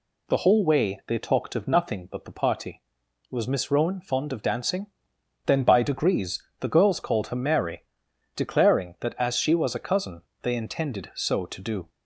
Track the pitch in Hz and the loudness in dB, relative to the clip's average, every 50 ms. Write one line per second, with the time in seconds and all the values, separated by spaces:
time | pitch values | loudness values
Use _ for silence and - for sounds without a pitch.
0 | _ _ _ _ _ _ - 107 - 175 214 220 185 156 156 143 113 98 98 - | _ _ _ _ _ _ -2 2 4 4 4 4 4 4 2 2 2 0 -2 -6
1 | _ - 117 110 - - 135 120 - - - 120 101 - 139 - - - - 92 | _ -4 -4 -4 0 0 0 0 0 -2 -6 -6 -2 2 0 0 0 0 -8 -8
2 | 90 - - 95 _ - - - - 127 113 - - 92 - _ _ _ _ _ | -8 -10 -12 -12 _ -12 -6 -2 0 0 0 -2 -6 -12 -12 _ _ _ _ _
3 | _ _ _ _ _ _ 127 123 107 113 135 135 - - 143 143 160 175 196 190 | _ _ _ _ _ _ -6 -4 -2 -2 -2 -4 -2 0 2 2 2 0 -2 -6
4 | - - 131 131 147 147 135 110 - 110 104 123 127 - - 190 208 _ _ _ | -6 -4 -4 -4 -2 -4 -6 -2 -2 -2 -2 -2 -4 -4 -4 -4 -6 _ _ _
5 | _ _ _ _ _ _ _ _ _ - 139 135 127 - 92 123 120 - 135 - | _ _ _ _ _ _ _ _ _ 2 2 4 6 6 6 6 4 0 -2 0
6 | 147 180 190 123 95 87 - - _ _ _ _ - 117 - 160 196 208 185 - | 0 0 2 0 -2 -4 -8 -12 _ _ _ _ -6 2 4 4 4 4 2 -2
7 | - - 120 110 101 - 123 127 127 143 160 139 92 85 85 - _ _ _ _ | -2 -2 0 0 0 -2 -4 -4 -2 0 0 0 0 -2 -6 -8 _ _ _ _
8 | _ _ _ _ _ _ _ - 127 - - 147 170 202 165 104 90 87 87 _ | _ _ _ _ _ _ _ -6 -6 0 2 4 6 6 6 4 0 -4 -10 _
9 | - 120 - - 127 123 120 - - 151 165 165 156 123 - 131 - - 185 202 | -6 -6 -2 -2 -2 -2 0 -2 2 2 2 2 2 -2 -2 -6 -2 0 -2 -2
10 | - - 85 85 _ _ _ _ - 123 123 120 113 107 - - 160 147 113 101 | -2 -4 -12 -14 _ _ _ _ -4 -2 -2 -2 -4 -6 -4 -4 -4 -4 -4 -6
11 | 90 - - - - - 135 104 90 - - - 95 113 110 98 87 _ _ _ | -8 -8 -10 -8 -4 -2 -2 -2 -2 -4 -10 -8 -4 -4 -4 -4 -4 _ _ _
12 | _ | _